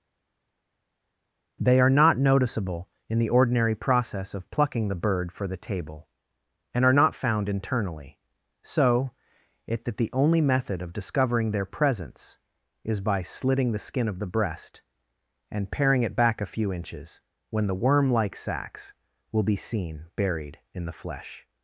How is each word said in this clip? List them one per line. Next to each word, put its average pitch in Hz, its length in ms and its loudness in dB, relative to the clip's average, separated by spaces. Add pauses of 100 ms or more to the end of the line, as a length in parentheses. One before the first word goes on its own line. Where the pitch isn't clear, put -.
(1600)
They 123 200 4
are 127 100 6
not 143 280 4
noticeable 120 720 2 (220)
in 113 100 2
the 113 100 2
ordinary 120 460 4
process 110 580 -2
of 95 160 -8
plucking 123 380 0
the 98 80 0
bird 90 360 0
for 101 160 -6
the 90 100 -4
table, 80 500 -6 (680)
and 123 120 4
are 127 80 6
not 143 220 4
found 107 340 0
internally, 92 680 -4 (420)
so 127 500 2 (560)
[It] 113 180 -4
that 113 120 -4
the 117 160 2
only 156 280 4
method 131 400 0
of 87 120 -8
discovering 117 580 0
their 101 140 0
presence 95 720 -2 (460)
is 104 180 -2
by 98 200 0
slitting 127 500 0
the 104 80 -2
skin - 280 -2
of 92 120 -4
the 101 60 -2
breast 92 560 -4 (680)
and 101 200 -4
paring 135 320 2
it 95 120 -4
back 117 240 2
a 104 60 -2
few 104 260 -2
inches 82 500 -8 (280)
when 107 180 0
the 95 80 0
worm 135 360 2
like 110 240 0
sacs - 580 -8 (380)
will 110 120 2
be 101 120 2
seen 82 500 -4 (100)
buried 80 440 -4 (140)
in 87 120 -4
the 85 60 -4
flesh. - 540 -12 (180)